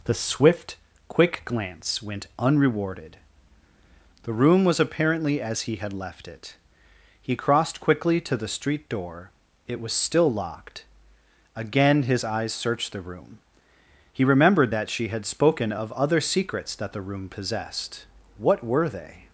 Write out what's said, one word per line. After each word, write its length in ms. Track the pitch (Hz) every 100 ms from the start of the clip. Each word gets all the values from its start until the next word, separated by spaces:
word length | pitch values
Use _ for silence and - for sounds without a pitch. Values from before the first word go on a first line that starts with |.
The 80 | -
swift, 600 | 117 - - 139 262 - - _ _ _
quick 320 | - 175 -
glance 560 | - 120 95 85 - -
went 240 | 104 101 - -
unrewarded. 760 | 123 147 139 107 98 82 80 - _ _ _ _ _ _ _ _ _ _
The 100 | -
room 320 | 110 143 185
was 140 | 185 160
apparently 600 | 143 - 160 160 151 143
as 240 | 113 113
he 120 | -
had 180 | 104 104
left 340 | 98 92 - -
it. 280 | 80 - - _ _ _ _ _ _
He 140 | -
crossed 460 | 123 - 147 160 -
quickly 380 | - 151 170 170
to 140 | -
the 120 | 120 107
street 420 | - 143 151 _
door. 400 | 110 87 85 92 _ _ _ -
It 120 | 120
was 140 | 113
still 380 | - - 160 165
locked. 540 | 104 87 76 - - - _ _ _ _ _ _
Again 480 | 113 110 135 139 147
his 200 | 127 123
eyes 300 | 113 110 113
searched 400 | - 117 117 -
the 80 | 104
room. 380 | 87 87 60 110 _ _ _ _ _ _ _
He 140 | -
remembered 460 | 131 135 165 190 123
that 200 | 110 104
she 200 | - 113
had 160 | 113 104
spoken 480 | - 147 156 113
of 180 | 104 110
other 300 | 117 147 165
secrets 540 | - 185 185 101 - -
that 180 | 101
the 80 | 104
room 260 | 95 98 95
possessed. 800 | - 95 107 85 - - - - - _ -
What 260 | 113 -
were 240 | 117 131 165
they? 380 | 98 76 - -